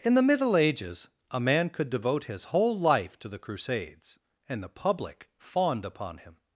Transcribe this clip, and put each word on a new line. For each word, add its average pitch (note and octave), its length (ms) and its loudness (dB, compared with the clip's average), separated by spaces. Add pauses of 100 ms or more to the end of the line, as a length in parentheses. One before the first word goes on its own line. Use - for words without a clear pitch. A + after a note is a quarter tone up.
In A#3+ 120 4
the B3+ 80 6
Middle C4 340 4
Ages C3+ 520 0 (200)
a C3 100 -4
man C#3+ 300 2
could C#3 220 -4
devote B2+ 320 -2
his G2 220 -10
whole A3 320 0
life C#3+ 420 2
to A2 100 -12
the G2 80 -8
Crusades, G#2 800 -8 (320)
and A2+ 140 -6
the F2 120 -14
public F3 640 -4
fawned D3+ 480 -2
upon F2+ 320 -10
him. E2 240 -20 (140)